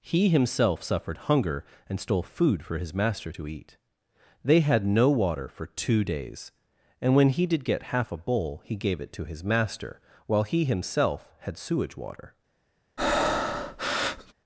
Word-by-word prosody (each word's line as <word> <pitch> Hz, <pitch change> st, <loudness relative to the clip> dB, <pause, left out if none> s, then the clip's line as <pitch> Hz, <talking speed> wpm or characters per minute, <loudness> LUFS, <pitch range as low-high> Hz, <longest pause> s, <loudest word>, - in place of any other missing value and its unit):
He 190 Hz, +4 st, +3 dB
himself 120 Hz, -, +3 dB
suffered -, -, -4 dB
hunger 90 Hz, -, +2 dB, 0.2 s
and 95 Hz, -1 st, -4 dB
stole 95 Hz, -5 st, -1 dB
food 125 Hz, -, +1 dB
for 80 Hz, -, -5 dB
his 90 Hz, -2 st, -7 dB
master 100 Hz, -4 st, -1 dB
to 75 Hz, -1 st, -10 dB
eat; 75 Hz, -1 st, -12 dB, 0.7 s
they 155 Hz, +5 st, +7 dB
had 140 Hz, -10 st, +3 dB
no 115 Hz, +6 st, +5 dB
water 90 Hz, -, +1 dB
for -, -, -10 dB
two 110 Hz, -3 st, 0 dB
days; 70 Hz, -7 st, -7 dB, 0.5 s
and 130 Hz, +2 st, +4 dB
when 140 Hz, -1 st, +8 dB
he 175 Hz, +7 st, +1 dB
did 160 Hz, -6 st, 0 dB
get -, -, -2 dB
half 125 Hz, -5 st, -1 dB
a -, -, -4 dB
bowl, 80 Hz, -6 st, -3 dB
he 110 Hz, -, -6 dB
gave 95 Hz, -6 st, -2 dB
it -, -, -10 dB
to -, -, -7 dB
his 80 Hz, 0 st, -11 dB
master, 110 Hz, 0 st, -1 dB, 0.3 s
while 105 Hz, 0 st, +2 dB
he 165 Hz, +10 st, +1 dB
himself 120 Hz, -, -1 dB
had -, -, -8 dB
sewage -, -, -3 dB
water. -, -, -12 dB
110 Hz, 160 wpm, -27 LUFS, 85-130 Hz, 0.7 s, when